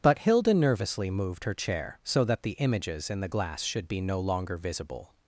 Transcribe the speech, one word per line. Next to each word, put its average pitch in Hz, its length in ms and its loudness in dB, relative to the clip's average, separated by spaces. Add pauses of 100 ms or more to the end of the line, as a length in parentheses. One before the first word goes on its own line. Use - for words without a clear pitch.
But 143 180 6
Hilda 226 360 6
nervously 107 560 2
moved 95 320 -2
her 104 100 -2
chair, - 500 -4
so - 220 2
that 113 160 0
the 110 100 -4
images 101 600 -2
in 101 80 -2
the 95 100 -2
glass 90 360 -4
should 95 260 -4
be 95 120 -2
no 95 200 0
longer 92 360 -2
Visible. 82 560 -8 (160)